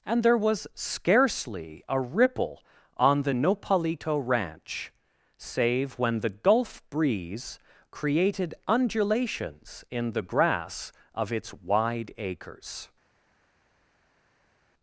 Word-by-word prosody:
And 230 +2 +1
there 235 0 +7
was 215 -2 +1
scarcely 120 - +1
a 135 0 +1
ripple 230 - +1 0.3
on 140 0 +5
the 140 -2 0
Nopalito 165 0 +1
ranch 115 -11 -3 0.5
save 125 +2 -1
when 115 -2 +1
the 115 - -1
gulf 205 - +2
breeze 115 - -2 0.3
created 175 +4 0
undulations 220 - 0
in 120 -1 -3
the 110 - -1
grass 90 - 0 0.2
of - - -3
its - - -4
wide 115 +2 -1
acres. 95 -5 -9
140 Hz, 95 wpm, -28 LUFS, -, 0.5 s, there